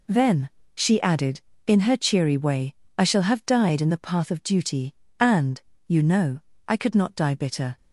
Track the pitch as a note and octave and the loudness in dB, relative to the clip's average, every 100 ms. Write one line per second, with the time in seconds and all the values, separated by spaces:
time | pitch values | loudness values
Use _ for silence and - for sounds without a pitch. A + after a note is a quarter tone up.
0 | - G#3+ C4 D#3+ C3+ - - - - A3 | 0 0 2 0 -2 -12 -20 -6 0 2
1 | F#3 E3 C3+ C3+ _ - - G#3 G#3 C4 | 2 0 -2 -6 _ -10 0 2 2 0
2 | - F#3+ D#3 C#3+ D3 C3+ C3 _ - - | 0 0 2 0 0 -2 -6 _ -10 -2
3 | F#3 G#3 F3+ B3 - B3 G3+ D3+ D#3 E3 | 0 2 0 -2 0 2 2 2 0 -2
4 | - F3 D#3+ D#3+ - G3 - C#3 C3 _ | -4 -4 -2 -6 -2 -2 -2 -6 -6 _
5 | - _ B3 G3 C3+ C3 _ - - E3 | -20 _ 2 2 0 -4 _ -20 -2 2
6 | D3+ F#3+ D#3 C#3 _ - - G#3+ B3 G3+ | 2 2 0 -4 _ -20 -6 -2 0 0
7 | F3+ - D3+ C#3 C3+ - B2+ B2+ _ | 0 -2 -2 -2 -6 -4 -8 -8 _